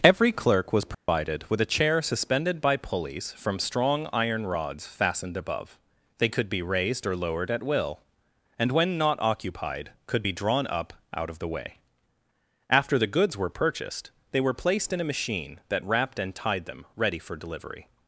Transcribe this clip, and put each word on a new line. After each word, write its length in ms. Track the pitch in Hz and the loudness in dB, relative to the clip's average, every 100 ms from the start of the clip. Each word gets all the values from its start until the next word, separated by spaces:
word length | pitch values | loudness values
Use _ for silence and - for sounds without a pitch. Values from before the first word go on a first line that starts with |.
Every 280 | 170 190 233 | 10 8 2
clerk 420 | 220 127 95 - | 4 4 4 4
was 100 | 107 | 0
provided 600 | - - - 82 78 76 - | 0 -4 0 0 0 -4 -2
with 140 | 107 | 0
a 40 | |
chair 360 | 110 - 151 160 | 0 2 2 2
suspended 580 | 151 120 - 131 170 170 | 0 -4 0 0 0 0
by 160 | 147 | 0
pulleys 580 | 139 - 95 73 76 - | 0 -2 -4 -4 -8 -10
from 260 | - 107 98 | -4 -4 -2
strong 500 | - 127 131 147 156 | -2 0 0 0 -2
iron 360 | 117 113 110 104 | -2 0 -2 -2
rods 400 | 87 73 71 - | -2 -2 -8 -14
fastened 500 | - 95 - 92 90 | 0 0 0 -6 -6
above. 400 | 85 67 - - _ _ _ _ | -4 -6 -8 -20 _ _ _ _
They 100 | 117 | 0
could 220 | - 101 | 0 -2
be 140 | 98 | -2
raised 420 | 87 92 92 127 | 0 0 0 -2
or 100 | 101 | -4
lowered 360 | 90 87 82 90 | -2 -2 -2 -2
at 100 | 117 | -2
will; 380 | 127 143 76 76 _ _ _ _ _ - | 0 0 -2 -6 _ _ _ _ _ -2
and 140 | 120 | 0
when 260 | 143 175 170 | 2 2 2
not 220 | 156 143 | 0 2
occupied, 720 | 113 107 95 - 76 69 - - - | 0 0 -4 -6 -6 -6 -10 -16 -4
could 160 | 123 | -2
be 100 | 101 | -2
drawn 380 | 87 101 131 135 | -2 0 0 0
up 240 | 85 - - _ | -2 -4 -12 _
out 160 | 80 82 | -6 -6
of 120 | 80 | -4
the 80 | 85 | -4
way. 300 | 78 - - _ _ _ _ _ _ _ _ _ | -4 -8 -16 _ _ _ _ _ _ _ _ _
After 260 | 131 - 135 | 4 6 2
the 120 | 107 | 4
goods 280 | 135 196 101 | 2 0 0
were 120 | 90 | -4
purchased, 640 | - 160 - - - - _ _ | 0 -2 0 -8 -10 -12 _ _
they 80 | 135 | 0
were 140 | 131 | 0
placed 400 | 123 175 208 - | 2 0 0 -2
in 80 | 180 | -2
a 100 | 160 | -2
machine 480 | 139 - 98 71 71 _ | -4 -2 -4 -6 -14 _
that 180 | 98 | -4
wrapped 360 | 95 113 131 - | 2 2 2 -2
and 120 | 95 | -6
tied 320 | - 110 98 | -2 -2 -2
them 220 | 85 - - | -4 -14 -16
ready 240 | - 110 85 | -2 0 0
for 160 | - | -8
delivery. 540 | 80 85 78 - - - _ | -10 -8 -8 -8 -14 -16 _